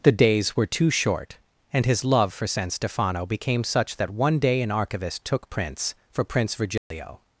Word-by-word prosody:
The 145 Hz, -, +9 dB
days 105 Hz, -3 st, +4 dB
were 115 Hz, -, +4 dB
too 165 Hz, +8 st, +2 dB
short. 140 Hz, -, 0 dB, 0.4 s
And 130 Hz, -3 st, +2 dB
his 125 Hz, -5 st, +2 dB
love 130 Hz, -8 st, +4 dB
for 110 Hz, -, -5 dB
San 95 Hz, -3 st, -2 dB
Stefano 90 Hz, 0 st, -2 dB
became 120 Hz, +5 st, -1 dB
such 120 Hz, +1 st, 0 dB
that 105 Hz, -, -2 dB
one 140 Hz, +10 st, +2 dB
day 130 Hz, -2 st, +3 dB
an 115 Hz, -4 st, -2 dB
archivist 100 Hz, -5 st, -3 dB
took -, -, -3 dB
prince, -, -, -3 dB, 0.2 s
for -, -, -1 dB
Prince 110 Hz, -4 st, -1 dB
Virgilio. 80 Hz, -7 st, -6 dB
110 Hz, 185 wpm, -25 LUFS, 100-125 Hz, 0.4 s, The